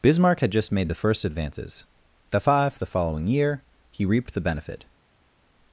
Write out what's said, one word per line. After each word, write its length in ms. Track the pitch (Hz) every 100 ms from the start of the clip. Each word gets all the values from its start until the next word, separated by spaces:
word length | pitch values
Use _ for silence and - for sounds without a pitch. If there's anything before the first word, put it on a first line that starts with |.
Bismarck 380 | 127 165 180 170
had 120 | -
just 200 | 107 -
made 180 | 98 87
the 60 |
first 340 | 85 107 110
advances; 600 | 95 78 76 - - - - _ _ _ _
the 100 | 101
five 400 | - 143 139 -
the 60 | -
following 420 | 90 85 78 85
year 340 | 135 147 143 _ _ _
he 120 | -
reaped 300 | 98 113 123
the 60 | 101
benefit. 460 | 85 76 - - - _ _ _ _ _ _ _ _